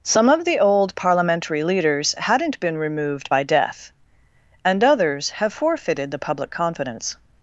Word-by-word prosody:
Some 220 +4 +4
of 320 +4 +4
the 335 -5 +1
old 200 -1 +3
parliamentary 170 -4 0
leaders 155 -5 +1
hadn't 265 +6 0
been 170 -2 -2
removed 150 -2 -5
by 135 0 +2
death; 140 - -1 0.7
and 190 +5 +3
others 155 - +2
have 215 0 -2
forfeited 220 - -2
the 145 - -6
public 145 -1 -6
confidence. 145 -9 -5
170 Hz, 145 wpm, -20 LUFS, 150-215 Hz, 0.7 s, Some